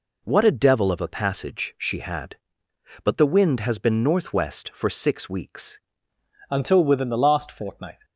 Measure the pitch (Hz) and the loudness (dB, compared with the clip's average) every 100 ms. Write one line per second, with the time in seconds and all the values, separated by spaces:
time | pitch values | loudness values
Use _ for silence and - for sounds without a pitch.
0 | _ _ - 151 226 120 135 127 98 87 | _ _ 0 2 4 4 2 4 2 0
1 | 85 - 101 95 73 - - _ - 87 | -4 -4 -4 -4 -10 -10 -12 _ -6 -6
2 | - 82 69 - _ _ _ _ _ - | -6 -8 -10 -18 _ _ _ _ _ -4
3 | - - 147 190 185 123 107 107 117 110 | -4 2 2 4 2 0 -2 -2 0 2
4 | 123 180 170 98 73 - - - 107 - | 0 0 -2 -2 -2 -6 -8 -4 -4 0
5 | 151 - - 92 - - - - _ _ | -2 -2 -6 -6 -6 -8 -8 -10 _ _
6 | _ _ _ _ - 139 131 185 147 135 | _ _ _ _ -4 -4 4 4 4 2
7 | 127 117 143 147 - - 101 - 87 - | 2 2 2 2 -2 -10 -12 -10 -18 -18
8 | _ | _